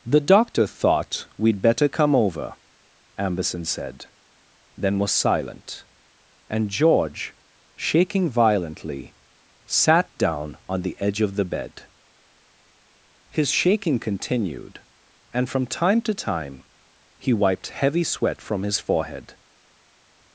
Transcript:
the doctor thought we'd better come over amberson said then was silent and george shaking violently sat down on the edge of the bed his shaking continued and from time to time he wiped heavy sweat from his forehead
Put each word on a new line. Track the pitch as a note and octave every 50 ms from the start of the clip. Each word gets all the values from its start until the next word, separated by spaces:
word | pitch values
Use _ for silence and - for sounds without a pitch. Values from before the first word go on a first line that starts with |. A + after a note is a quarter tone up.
| _
the | A#2+ C3+ D3+
doctor | C#3+ D3 F#3+ G#3+ A#3 - - - G#2+
thought | G2 - - - F#2+ E2 D#2 D#2+ _ - - - - _
we'd | - G#2+ A2+ G#2 G2
better | G2+ A#2 A#2 - D3
come | D3 - - D3+ D3 C#3+
over | B2+ A2 G2 E2+ D#2+ C2 A1+ - _ _ _ _ _ _ _ _ _ _ _ _ -
amberson | G2+ F#2+ F2+ F2 F2+ - - F2 E2+
said | - - - C#2 C2+ B1+ C2+ - - _ _ _ _ _ _ _ _ _ _ _ _ _
then | - G2+ G2 G2+
was | G2 G2+ G2+
silent | - - - A#2 F#2+ D#2 C#2+ A#1+ G1+ - _ - - - - _ _ _ _ _ _ _ _ _ _ _ _ _
and | A2 A2 A2 G2+
george | G2 - D3+ E3 D3+ G2+ E2 D2+ D2+ - - - - _ _ _ _ _ _ _ _
shaking | - - - - D#3+ F#3 F#3 - G3 F#3
violently | D3+ A2+ A#2+ A#2 A2 G#2+ G2 F2 D#2 D#2 - - D#2+ D2 C#2 B1 - _ _ _ _ _ _ _ _ _ _ _
sat | - - - - D#3 D#3+ F3 F3+ - _
down | - G#2+ F2 D#2+ D2 D2+ D2+ D2 - _ -
on | F#2 F#2 F2+
the | F#2 - -
edge | G2 G#2 G2 G#2
of | A2 G2 G2
the | G2+ G2
bed | F2+ F2 D2 B1 B1 _ - - _ _ _ _ _ _ _ _ _ _ _ _ _ _ _ _ _ _ _ _ _ _ _ _ _ _ _ _ _
his | - - D3 -
shaking | - - - F3+ G#3 G#3 - E3+ C#3+ A2+
continued | - G#2+ G2+ F#2+ - - C#3+ A#2+ G#2+ F2 C#2 A#1 G1+ G1+ - - _ _ _ _ _ _ _ _ _ _ -
and | B2 B2+ B2+
from | - C3 C3
time | - - - E3+ F#3 G#3+ A#3 A3+
to | - G3+
time | - - - F#2 E2 D2+ C#2 C#2 C2+ - _ _ _ _ _ _ _ _ _ _
he | _ - C3+ A#2+
wiped | G2+ G2+ F#2+ F#2+ - -
heavy | - - - C#3 C#3 D3 F3 E3+
sweat | - - - A#2+ F2+ D2+ -
from | - - A2 F#2+ G2
his | G#2 G2+ -
forehead | - - F#2 D#2+ D#2+ D2+ D2+ C2+ B1+ - - _ _ _ _ _ _ _ _ _ _ _ _ _ _ _ _ _ _ _